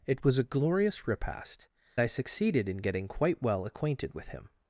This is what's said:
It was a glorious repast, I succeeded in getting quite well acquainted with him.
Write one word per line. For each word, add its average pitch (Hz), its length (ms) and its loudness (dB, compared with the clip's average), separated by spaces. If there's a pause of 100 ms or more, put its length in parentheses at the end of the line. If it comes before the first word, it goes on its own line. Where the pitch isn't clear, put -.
It 135 180 0
was 131 160 6
a 131 40 2
glorious 175 640 0
repast, - 600 -4 (340)
I 120 60 4
succeeded 135 640 0
in 95 100 -4
getting 95 300 -2
quite - 340 0
well 101 240 0
acquainted - 480 -4
with - 140 -10
him. - 220 -12 (200)